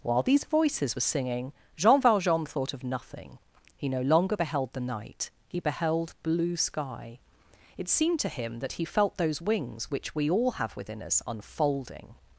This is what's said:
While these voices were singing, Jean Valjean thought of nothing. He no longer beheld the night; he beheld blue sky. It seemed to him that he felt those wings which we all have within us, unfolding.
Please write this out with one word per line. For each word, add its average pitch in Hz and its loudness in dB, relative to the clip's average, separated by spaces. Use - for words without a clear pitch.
While 120 2
these 277 4
voices 311 0
were 120 -4
singing, 127 -2
Jean 233 6
Valjean 180 4
thought 131 -2
of 131 -10
nothing. 123 -8
He 143 -4
no 131 0
longer 170 4
beheld 143 -2
the 135 -4
night; 113 -6
he - -6
beheld 165 0
blue 170 0
sky. 123 -6
It 180 -6
seemed 330 2
to 196 -2
him 117 -6
that 135 -4
he 170 -2
felt 208 2
those 160 0
wings 151 -2
which - -4
we 147 0
all 233 2
have - -4
within 107 -8
us, - -2
unfolding. 131 -4